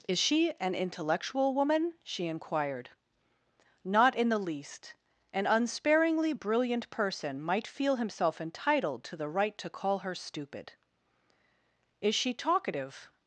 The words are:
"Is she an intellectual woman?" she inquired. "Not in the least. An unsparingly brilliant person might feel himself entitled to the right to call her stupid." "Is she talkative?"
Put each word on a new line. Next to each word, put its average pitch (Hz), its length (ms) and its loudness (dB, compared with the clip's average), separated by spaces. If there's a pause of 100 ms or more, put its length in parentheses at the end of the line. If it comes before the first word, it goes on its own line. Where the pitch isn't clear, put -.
"Is 180 100 0
she 320 420 2
an 185 140 -2
intellectual 185 800 0
woman?" 311 480 2
she - 240 -6
inquired. 151 640 -2 (920)
"Not 226 320 6
in 233 140 4
the 220 100 2
least. 156 560 -8 (360)
An 196 140 0
unsparingly 311 880 2
brilliant 240 580 0
person 165 520 -4
might 180 260 0
feel 277 300 0
himself 190 420 0
entitled 165 640 0
to - 140 -12
the 151 120 -4
right 196 300 0
to - 120 -10
call 196 300 -2
her 185 140 -6
stupid." - 600 -10 (1300)
"Is 208 140 2
she 247 180 0
talkative?" 208 800 -4 (160)